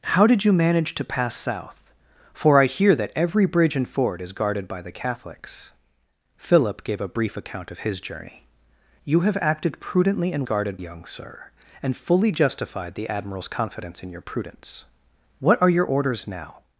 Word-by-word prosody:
"How 200 +4 +5
did 230 -3 +5
you 210 - +5
manage 170 -3 +3
to - - -3
pass 125 -3 -2
south, - - -6 0.4
for 145 -2 +6
I 135 - +7
hear 195 +8 +4
that - - -4
every 175 +5 +3
bridge 165 -4 +2
and 130 -2 -1
ford 120 -10 -2
is 90 +1 -8
guarded 105 -2 -3
by 90 - -9
the 90 0 -13
Catholics?" 125 +2 -9 0.7
Philip 140 - +2
gave 105 -2 -4
a 100 - -3
brief 110 +2 -3
account - - -10
of - - -13
his 100 -4 -4
journey. 95 - -12 0.6
"You 165 +4 +2
have 200 +1 +1
acted 155 0 -1
prudently 180 -1 +1
and 140 -4 -3
guarded, 105 -5 -2
young 85 -2 -13
sir; - - -13 0.3
and 130 -2 -3
fully 190 +5 +2
justified 115 - -1
the 110 +1 -7
Admiral's 100 -2 -6
confidence 90 +1 -6
in 90 - -10
your 85 0 -13
prudence. - - -9 0.5
What - - +5
are 180 0 +6
your 175 0 +3
orders 135 -5 -1
now?" 90 -6 -11
130 Hz, 180 wpm, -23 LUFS, -, 0.7 s, I